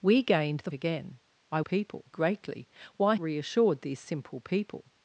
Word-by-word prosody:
We 215 +8 +7
gained 150 -8 +3
the - - -6
again, 155 -2 -4 0.3
I 155 0 +1
people 190 +6 -2
greatly 175 +6 -2 0.3
why 205 +2 +5
reassured 160 - +2
these 135 -2 -6
simple 140 -5 -8
people. 190 - -3
160 Hz, 145 wpm, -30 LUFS, 150-200 Hz, 0.3 s, We